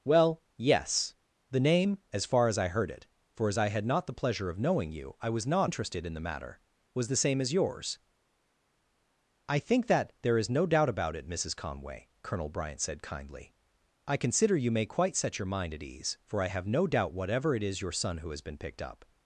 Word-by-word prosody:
"Well, 160 +2 +6 0.2
yes. - - +3 0.4
The 130 - +2
name, 180 +8 +4
as 100 -1 -1
far 120 -2 +5
as 110 - +1
I 90 - +1
heard - - -1
it, - - -13 0.3
for 110 -2 +1
as 100 - -2
I 105 -2 +3
had 105 0 -2
not 175 +9 +1
the 135 - -8
pleasure 100 -5 -1
of 85 - -7
knowing 120 - +1
you 70 -4 -11
I 115 - -2
was 115 0 -1
not 185 +7 +3
interested 105 - -4
in 85 - -7
the 80 0 -8
matter, 75 -7 -8 0.3
was 125 -1 -1
the 135 - +2
same 135 -2 +3
as 130 +3 0
yours." 190 - 0 1.5
"I 145 0 +3
think 235 - +2
that 190 -7 +3
there 115 -2 +3
is 110 +1 0
no 150 +9 +3
doubt 155 -3 +5
about - - -2
it, - - -11
Missus - - -2
Conway," 70 -2 -11
Colonel 75 - -5
Bryant 75 -2 -7
said - - -3
kindly. 70 +1 -12 0.5
"I 140 - +1
consider 190 - +4
you 120 -7 +1
may 110 -1 +1
quite 185 +2 0
set - - +1
your 105 - -5
mind 95 -5 -4
at 75 - -12
ease, 65 -3 -5
for 105 - -4
I 95 - +1
have 95 0 -5
no 170 - +3
doubt - - +1
whatever 120 - 0
it 105 - -3
is 95 -1 -3
your 90 -3 -4
son 85 -4 -2
who 85 0 -9
has 75 0 -8
been 75 -1 -12
picked - - -9
up." - - -12
115 Hz, 225 wpm, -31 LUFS, 90-145 Hz, 1.5 s, Well